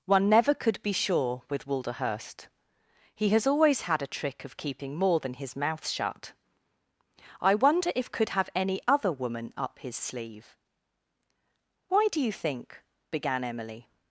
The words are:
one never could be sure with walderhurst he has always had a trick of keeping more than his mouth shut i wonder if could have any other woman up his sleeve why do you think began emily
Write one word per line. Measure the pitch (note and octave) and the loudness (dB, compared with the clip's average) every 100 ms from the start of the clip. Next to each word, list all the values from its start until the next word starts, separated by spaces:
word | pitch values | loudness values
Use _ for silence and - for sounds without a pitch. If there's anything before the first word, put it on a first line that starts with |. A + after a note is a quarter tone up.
one | - G3 G3 | 4 4 8
never | G#3+ A#3+ | 6 6
could | D4 A#3 G#3 | 2 0 0
be | G#3 | -4
sure | F#3+ - E3+ B2+ B2 _ | -2 0 2 2 -2 _
with | C#3 C3+ | -6 -2
walderhurst | C3+ B2 A#2+ B2 G#2 - - - _ _ _ _ _ _ | -2 -2 -2 -2 -2 -8 -18 -20 _ _ _ _ _ _
he | _ G#3 | _ 2
has | G#3+ | 4
always | C4 D4 D#4 - | 4 4 4 4
had | - D#3 | 0 -2
a | C#3 | -2
trick | - C#3+ - | -4 -6 -6
of | - - | -14 -8
keeping | D3+ C3 C#3 | -8 -6 -8
more | D3+ F#3+ E3 | 0 2 2
than | B2+ | 0
his | A#2+ B2+ | -6 -8
mouth | C#3 D3 D#3+ - | -4 -4 -4 -6
shut | - G#2+ - - _ _ _ _ _ _ _ _ _ - - | -4 -4 -4 -18 _ _ _ _ _ _ _ _ _ -20 -2
i | F#3+ | 2
wonder | G3+ C4+ E4+ F4 | 4 4 4 0
if | C#4 - | -4 -6
could | - A3 | -2 0
have | G3 F#3 | 0 -2
any | F#3 F#3+ F#3+ - | -2 -2 -2 0
other | C#4 F#3 | 2 2
woman | C3 B2+ A#2 A2+ | -2 -4 -4 -8
up | - C3+ - | -6 -8 -6
his | C3 | -10
sleeve | - - B2+ A#2 G#2+ - _ _ _ _ _ _ _ _ _ _ _ _ _ _ | -8 -8 -8 -10 -12 -20 _ _ _ _ _ _ _ _ _ _ _ _ _ _
why | F#4+ A4 | 2 2
do | D#4 | 2
you | A#3+ | 0
think | - D#3+ B2+ - - _ _ _ | 0 -2 -4 -10 -20 _ _ _
began | D3+ C#3+ B2+ | -4 -2 -2
emily | B2 A#2+ A2+ A2+ - _ _ | -2 -4 -8 -12 -16 _ _